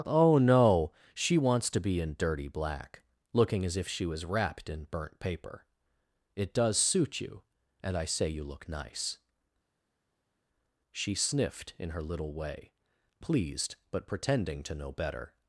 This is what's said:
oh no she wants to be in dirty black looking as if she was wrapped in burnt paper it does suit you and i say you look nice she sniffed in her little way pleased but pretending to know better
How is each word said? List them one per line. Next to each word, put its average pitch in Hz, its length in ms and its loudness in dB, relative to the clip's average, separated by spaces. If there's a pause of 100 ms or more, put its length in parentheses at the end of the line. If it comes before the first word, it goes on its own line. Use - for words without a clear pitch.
oh 160 320 8
no 123 520 8 (220)
she - 240 2
wants 123 320 2
to 113 100 0
be 90 220 0
in 78 160 -4
dirty 76 300 -2
black 76 560 -6 (300)
looking 110 300 4
as 90 140 -2
if 92 100 -4
she - 200 -4
was 80 180 -6
wrapped 98 420 -4
in 76 200 -8
burnt - 320 -8
paper - 480 -8 (680)
it 98 200 -4
does 117 240 2
suit - 420 0
you - 220 -12 (400)
and 90 120 -4
i 82 100 -2
say - 220 -2
you 78 160 -4
look 71 240 -12
nice - 520 -8 (1700)
she - 220 -4
sniffed - 640 -2
in 82 120 -6
her 80 120 -6
little 78 320 -6
way 76 380 -8 (480)
pleased 95 560 -4 (160)
but 92 160 -6
pretending 92 560 -2
to 82 100 -8
know 71 180 -8
better 69 440 -6 (120)